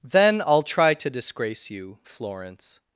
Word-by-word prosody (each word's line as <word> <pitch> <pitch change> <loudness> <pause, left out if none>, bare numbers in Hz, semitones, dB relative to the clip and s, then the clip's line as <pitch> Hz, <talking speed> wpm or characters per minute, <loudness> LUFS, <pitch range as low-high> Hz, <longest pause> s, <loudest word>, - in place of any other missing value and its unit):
"Then 205 +10 +3
I'll 150 0 +3
try 160 +1 +2
to 150 -1 -5
disgrace 115 -4 -5
you, 95 0 -16
Florence. 95 -2 -14
125 Hz, 140 wpm, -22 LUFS, 100-155 Hz, -, Then